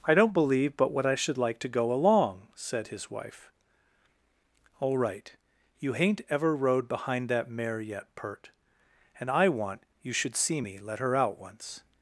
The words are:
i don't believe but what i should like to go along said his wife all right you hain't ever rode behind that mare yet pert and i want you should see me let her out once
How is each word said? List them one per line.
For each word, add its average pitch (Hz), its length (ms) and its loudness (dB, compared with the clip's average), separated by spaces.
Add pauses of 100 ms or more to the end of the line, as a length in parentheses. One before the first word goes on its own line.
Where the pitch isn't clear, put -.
i 160 100 4
don't 208 200 6
believe 139 420 2
but 135 160 2
what 135 140 0
i 135 100 2
should 135 220 -2
like 117 240 0
to 135 80 -6
go 120 240 0
along 135 640 4
said - 320 -6
his - 220 -12
wife - 420 -12 (1300)
all 135 180 0
right 107 380 -4 (440)
you 135 140 -2
hain't 185 360 2
ever 151 260 2
rode 127 320 2
behind 127 420 -4
that 120 200 0
mare 113 300 -4
yet 107 360 -10
pert - 340 -10 (680)
and 131 100 -6
i 170 180 4
want 107 340 -4 (200)
you 127 100 -8
should 120 240 -4
see 156 260 -2
me 98 200 -8
let 107 200 -8
her 131 160 0
out 120 220 2
once - 460 -16 (180)